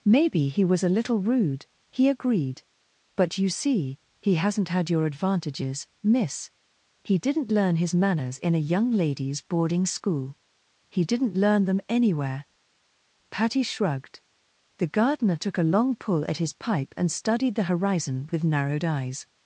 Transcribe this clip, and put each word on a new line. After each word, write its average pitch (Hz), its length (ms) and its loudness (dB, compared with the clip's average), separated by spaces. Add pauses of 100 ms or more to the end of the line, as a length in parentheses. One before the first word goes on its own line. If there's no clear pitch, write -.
"Maybe 214 420 4
he 185 180 2
was 180 180 2
a 180 120 2
little 233 240 0
rude," 190 480 0 (240)
he 269 180 2
agreed. 202 540 -2 (520)
"But 180 220 0
you 190 120 0
see, 175 500 -2 (200)
he 196 160 2
hasn't 190 340 0
had 175 200 0
your 160 160 2
advantages, 147 840 -4 (140)
Miss. 214 480 0 (540)
He 190 160 2
didn't 269 320 -2
learn 196 240 2
his 165 180 0
manners 170 460 0
in 170 160 0
a 151 140 -2
young 214 220 2
ladies' 143 500 -2
boarding 170 440 0
school." 143 500 -4 (540)
"He 175 160 0
didn't 233 320 -2
learn 202 280 4
them 190 220 0
anywhere," 151 580 0 (840)
Patty 226 320 -2
shrugged. 151 600 -4 (560)
The 175 80 0
gardener 214 500 2
took 190 220 -4
a 160 120 4
long 233 260 2
pull 165 340 -2
at - 80 -2
his 160 160 -2
pipe 180 420 -4
and 180 160 0
studied 233 440 -2
the 180 140 -2
horizon 170 640 -2
with 160 140 -2
narrowed 147 400 0
eyes. 135 420 -4 (200)